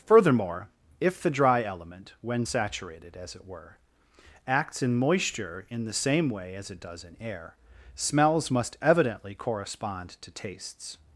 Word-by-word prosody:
Furthermore, 120 - +6 0.3
if 180 +2 0
the 175 - +2
dry 130 -5 +4
element, 95 -1 -11
when 120 0 -3
saturated, 85 -6 -5
as 90 -1 -12
it - - -21
were, - - -17 0.7
acts - - 0
in 125 -2 +2
moisture 130 - 0
in 115 -1 -6
the 110 - -8
same 140 +7 +2
way 95 -5 -8
as 100 +1 -11
it 95 - -14
does 85 +1 -13
in 85 -1 -21
air, 100 -7 -11 0.4
smells 150 - +3
must 120 -2 -1
evidently 120 - +3
correspond 100 -4 -7
to - - -15
tastes. - - -11
110 Hz, 150 wpm, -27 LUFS, 90-140 Hz, 0.7 s, Furthermore